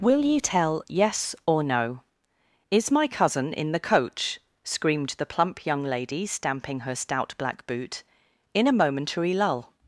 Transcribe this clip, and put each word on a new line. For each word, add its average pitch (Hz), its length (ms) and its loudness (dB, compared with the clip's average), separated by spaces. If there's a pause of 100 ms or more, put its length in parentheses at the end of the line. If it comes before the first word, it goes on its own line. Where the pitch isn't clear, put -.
'Will 269 240 4
you 294 160 4
tell 160 460 2
yes 202 480 0 (100)
or 156 160 4
no 127 400 0 (680)
is 214 180 2
my 294 200 2
cousin 147 440 0
in 156 200 -4
the 165 80 -2
coach?' - 580 0 (240)
screamed 151 560 -2
the 147 80 -4
plump - 400 -2
young 143 160 -2
lady, 131 420 -4
stamping 135 560 -6
her 127 140 -6
stout 131 420 -4
black - 300 -6
boot, - 380 -8 (500)
in 226 140 4
a 254 100 4
momentary 151 540 0
lull. 185 400 -2 (140)